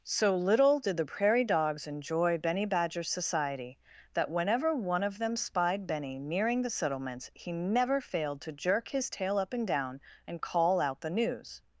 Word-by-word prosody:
So 205 -3 +3
little 230 +11 +5
did 195 -9 -2
the 160 - +1
prairie 210 - +3
dogs 155 -8 +1
enjoy 160 +3 0
Benny 170 +6 0
Badger's 170 -3 -1
society 140 -7 -2 0.4
that - - 0
whenever 225 - +2
one 180 - -1
of 200 +1 -3
them 225 0 -1
spied 195 -4 0
Benny 140 -6 -4
nearing 205 - 0
the 245 - -3
settlements 130 - -3
he 175 - -9
never 245 +11 +1
failed 145 - -4
to 160 - -8
jerk 185 +9 0
his 270 -2 -2
tail 195 +1 -1
up 190 +2 -1
and 235 -2 -2
down 135 -5 -2 0.2
and 170 - -9
call 175 +2 +2
out 135 -2 -2
the 160 - -4
news. 230 +5 -2
180 Hz, 180 wpm, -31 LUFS, 155-215 Hz, 0.4 s, little